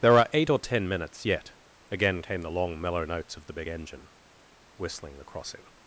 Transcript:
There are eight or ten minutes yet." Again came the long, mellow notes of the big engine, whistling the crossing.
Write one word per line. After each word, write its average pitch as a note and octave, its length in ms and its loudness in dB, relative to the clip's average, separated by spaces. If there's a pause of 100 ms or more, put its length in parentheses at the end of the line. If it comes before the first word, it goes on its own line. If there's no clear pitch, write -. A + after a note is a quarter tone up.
There A#2+ 160 10
are A#2 160 8
eight D#3 160 4
or C#3+ 80 4
ten G#2+ 300 -2
minutes F2 380 -6
yet." F#2+ 260 0 (400)
Again F#2+ 320 2
came F#2 180 -6
the E2 80 -8
long, E2+ 320 -2
mellow F2 240 -2
notes D#2+ 320 -8
of D#2 80 -18
the - 80 -14
big E2 160 -8
engine, D#2+ 420 -10 (680)
whistling D#2 420 -8
the C#2 60 -18
crossing. - 440 -14 (180)